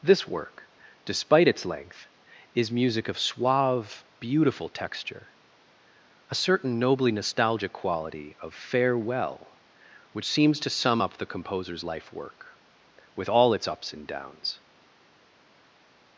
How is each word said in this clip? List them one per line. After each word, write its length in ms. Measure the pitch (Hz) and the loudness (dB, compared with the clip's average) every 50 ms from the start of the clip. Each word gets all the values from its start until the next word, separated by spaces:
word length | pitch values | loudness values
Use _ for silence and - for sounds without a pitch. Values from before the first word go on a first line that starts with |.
| - | 6
This 240 | 151 196 - - | 6 4 4 4
work, 440 | - 90 82 - - - - - _ _ _ - - - _ _ | -6 -6 -6 -6 -8 -16 -20 -20 _ _ _ -20 -20 -20 _ _
despite 420 | - 95 - - _ 151 160 175 | -6 -6 -6 4 _ 6 8 8
its 160 | 143 107 - - | 6 4 2 -4
length, 440 | 92 82 73 71 - - - - - _ _ _ - - - - _ _ | -8 -8 -8 -10 -16 -20 -20 -20 -20 _ _ _ -20 -20 -20 -20 _ _
is 160 | 120 117 107 | -2 0 0
music 360 | 120 120 127 127 110 113 107 | 0 2 2 2 0 0 -4
of 120 | - 95 - | -4 -4 -4
suave, 840 | - - - 117 120 127 131 139 135 131 127 123 107 107 - - - _ _ _ | -4 -4 -2 0 0 2 4 4 2 2 0 -2 -4 -8 -16 -18 -20 _ _ _
beautiful 480 | 117 117 135 156 160 135 110 - 85 | -6 0 2 4 4 2 2 0 -10
texture; 680 | 82 _ - 90 - - - - - - 98 - - _ _ _ _ _ _ _ _ _ _ _ _ _ _ _ _ _ _ _ | -8 _ -8 -8 -8 -8 -10 -10 -12 -12 -14 -18 -20 _ _ _ _ _ _ _ _ _ _ _ _ _ _ _ _ _ _ _
a 80 | _ 131 | _ -6
certain 440 | - - - 185 185 - 131 120 117 | -2 2 2 0 2 0 -2 0 2
nobly 320 | 123 127 135 131 131 120 | 4 4 4 4 4 2
nostalgic 600 | 110 101 98 - - - 117 113 113 107 98 92 | 2 0 -4 -2 0 2 2 2 2 -2 -4 -6
quality 640 | - - - 95 87 80 80 80 78 78 73 76 76 _ | -8 -4 -4 -2 -2 -2 -4 -6 -10 -12 -14 -16 -16 _
of 140 | 80 80 - | -16 -16 -14
farewell 1040 | - - - - 123 123 127 123 120 107 110 127 127 98 71 65 - - - - _ _ _ _ _ - - - - - _ | -16 -8 -2 0 2 2 2 2 0 -2 -2 -4 -2 -4 -4 -6 -10 -18 -20 -20 _ _ _ _ _ -20 -20 -20 -20 -20 _
which 140 | _ 107 107 | _ -8 -6
seems 340 | - - 151 151 151 151 147 | -2 2 4 4 4 4 2
to 100 | - 131 | -2 -4
sum 320 | - - - 131 117 117 | -4 0 2 2 4 4
up 160 | 98 92 - | 2 -2 -2
the 100 | - 101 | -8 -10
composer's 580 | - - 95 85 - 101 92 92 90 87 80 | -8 -8 -10 -8 -6 -6 -6 -6 -8 -10 -8
life 300 | 82 85 82 80 - - | -8 -8 -8 -8 -10 -12
work, 480 | - - 71 - - _ - - - _ _ _ _ _ _ _ _ - - _ _ | -14 -12 -12 -12 -16 _ -20 -20 -20 _ _ _ _ _ _ _ _ -20 -20 _ _
with 120 | 101 92 | -6 -4
all 280 | 98 104 117 123 123 110 | 2 4 6 6 6 4
its 120 | 92 - | 2 0
ups 280 | 90 80 - - - - | -6 -6 -6 -10 -14 -14
and 120 | 76 76 | -14 -12
downs. 540 | 71 73 69 69 67 69 - - - - - _ _ _ _ _ _ _ _ _ _ _ _ _ _ _ _ _ _ _ _ _ _ _ _ _ _ _ _ _ _ _ | -10 -10 -10 -10 -14 -18 -8 -8 -8 -8 -8 _ _ _ _ _ _ _ _ _ _ _ _ _ _ _ _ _ _ _ _ _ _ _ _ _ _ _ _ _ _ _